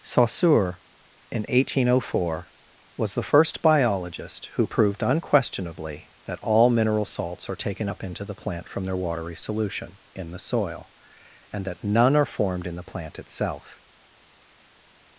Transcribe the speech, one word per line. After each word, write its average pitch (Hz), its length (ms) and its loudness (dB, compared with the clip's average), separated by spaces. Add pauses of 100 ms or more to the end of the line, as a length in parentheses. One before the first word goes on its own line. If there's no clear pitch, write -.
Saussure, 120 760 4 (520)
in 110 160 -4
eighteen 127 400 2
oh 123 120 4
four, 87 520 -2 (460)
was 110 160 -2
the 117 80 -2
first - 400 4
biologist 104 920 0
who 113 100 2
proved 104 380 0
unquestionably 87 1040 0 (160)
that 92 160 -6
all 113 300 4
mineral 110 340 2
salts 87 420 -4
are 95 80 -6
taken 101 320 -4
up 98 160 -6
into 92 220 -8
the 101 120 -6
plant 87 340 -6
from 95 160 -6
their 95 100 -2
watery 85 400 -4
solution, 104 640 -4 (180)
in 85 160 -8
the 90 80 -8
soil, 85 520 -2 (600)
and 98 140 -4
that 90 180 -6
none 117 320 4
are 147 100 4
formed 92 400 -2
in 85 120 -4
the 90 60 -8
plant 80 360 -10
itself. - 640 -6 (1400)